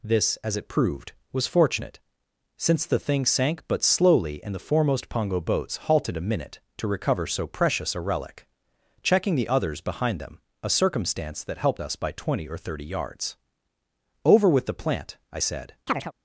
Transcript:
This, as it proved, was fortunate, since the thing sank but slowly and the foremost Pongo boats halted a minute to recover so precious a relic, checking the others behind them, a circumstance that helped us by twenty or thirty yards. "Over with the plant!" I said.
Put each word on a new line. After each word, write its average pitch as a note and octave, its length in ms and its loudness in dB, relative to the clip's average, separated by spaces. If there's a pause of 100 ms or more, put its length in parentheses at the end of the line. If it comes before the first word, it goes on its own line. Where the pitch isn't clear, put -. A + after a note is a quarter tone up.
This, A2 340 2
as G#2 200 -4
it - 100 -6
proved, F2+ 460 0 (180)
was - 160 -2
fortunate, - 520 2 (580)
since - 300 0
the - 140 2
thing C#3 260 0
sank C#3+ 400 0
but - 180 -2
slowly G#2 580 4
and G2+ 120 -6
the F#2 100 -8
foremost D3 440 2
Pongo G2 320 0
boats D#2+ 360 -2
halted - 400 2
a F2+ 120 -2
minute F2+ 320 -4 (180)
to A2 80 -4
recover G2+ 400 2
so - 200 -4
precious - 480 -2
a F2+ 60 -4
relic, E2+ 460 -4 (560)
checking F#3 320 2
the B2 140 2
others G2 320 0
behind G2+ 400 -4
them, - 200 -14 (220)
a G#2 80 -4
circumstance F2+ 760 -2
that E2+ 140 -6
helped C#3 240 0
us D2 160 -6
by D#2 160 -4
twenty F#2+ 360 -4
or D#2+ 100 -8
thirty D2+ 280 -8
yards. E2 500 -8 (880)
"Over G3 260 6
with C#3 160 4
the F#2+ 80 -2
plant!" - 440 -6 (140)
I D#2+ 80 -8
said. C#2 380 -6 (500)